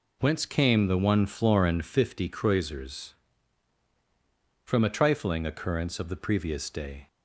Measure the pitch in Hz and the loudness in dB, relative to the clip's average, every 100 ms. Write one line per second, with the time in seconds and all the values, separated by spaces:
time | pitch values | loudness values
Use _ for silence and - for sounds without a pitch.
0 | _ _ 139 156 - - 135 110 98 92 | _ _ 0 0 -2 2 4 4 4 2
1 | 101 104 98 - 113 104 90 85 - - | 4 4 2 0 4 4 4 2 0 0
2 | 117 - 87 - 110 95 76 71 65 - | 0 -2 -6 -2 0 2 -2 -10 -12 -14
3 | - _ _ _ _ _ _ _ _ _ | -16 _ _ _ _ _ _ _ _ _
4 | _ _ _ _ _ _ - 123 110 - | _ _ _ _ _ _ -2 0 0 2
5 | 151 147 98 82 80 76 - 85 85 - | 0 0 -2 -4 -4 -6 -6 -4 -4 -8
6 | 85 87 - 101 82 73 - 82 71 69 | -10 -8 -2 -2 -2 -6 -8 -10 -10 -14
7 | - _ | -18 _